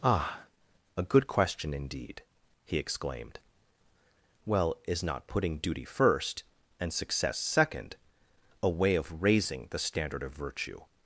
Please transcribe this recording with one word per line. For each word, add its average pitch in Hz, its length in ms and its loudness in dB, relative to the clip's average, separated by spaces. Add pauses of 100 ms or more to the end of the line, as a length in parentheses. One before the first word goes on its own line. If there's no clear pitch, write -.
"Ah! 107 420 2 (520)
a 95 60 0
good 135 240 6
question - 460 2
indeed!" 69 500 -8 (420)
he 85 120 -2
exclaimed. 64 640 -6 (1040)
"Well, 95 300 2 (120)
is 87 160 -2
not 73 240 -4
putting 90 300 -2
duty 69 280 -4
first, - 580 2 (360)
and 87 120 -4
success - 480 -4
second, - 560 0 (680)
a 98 60 4
way 92 260 4
of 82 260 -4
raising 95 480 2
the - 100 -6
standard 73 440 -4
of 67 100 -10
virtue? 69 480 -8 (240)